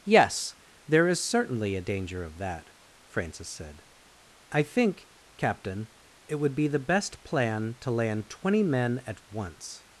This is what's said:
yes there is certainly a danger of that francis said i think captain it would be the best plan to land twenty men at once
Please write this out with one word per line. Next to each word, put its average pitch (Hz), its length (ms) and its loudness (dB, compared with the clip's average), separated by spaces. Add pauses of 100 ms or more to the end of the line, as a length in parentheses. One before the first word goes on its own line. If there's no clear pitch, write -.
yes - 520 4 (320)
there 160 200 6
is 180 140 0
certainly 113 540 0
a 92 120 -4
danger 92 360 -4
of 80 160 -12
that 90 320 -8 (340)
francis 87 440 -8
said 76 340 -14 (680)
i 147 120 2
think 220 460 0 (280)
captain 104 520 -4 (380)
it 151 100 -4
would 143 180 0
be 151 120 2
the 147 120 0
best 175 440 -2
plan 113 580 0
to 131 100 -4
land 113 360 0
twenty 208 360 0
men 127 420 0
at 110 160 -10 (100)
once 101 540 -10 (160)